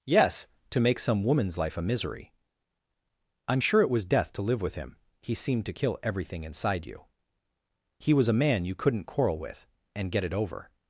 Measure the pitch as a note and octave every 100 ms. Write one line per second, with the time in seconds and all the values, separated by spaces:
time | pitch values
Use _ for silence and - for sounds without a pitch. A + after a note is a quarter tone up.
0 | - F#3 G2 - - _ _ B2+ A#2 B2
1 | - G#2 G#2+ C#3+ F#2+ E2+ D#2+ - F2 A#2+
2 | D#2+ - - _ _ _ _ _ _ _
3 | _ _ _ _ - C3 - G#3+ D3+ A#2+
4 | F#2+ C3 E2 - G2+ A#2+ F2+ - B1 -
5 | _ _ - A2+ - A#2+ G#2 F2+ C3 -
6 | A2+ F#2+ F2 F2 D#2+ E2 G#2+ F#2+ D#2+ G1+
7 | _ _ _ _ _ _ _ _ _ _
8 | - C#3+ A#2 A2 D3+ G#2+ F2+ F#2+ C#3+ A2+
9 | E2 - A#2+ E2 C#2+ - - _ _ G#2
10 | F#2+ G2+ F2+ F#2+ G2+ G1+ - _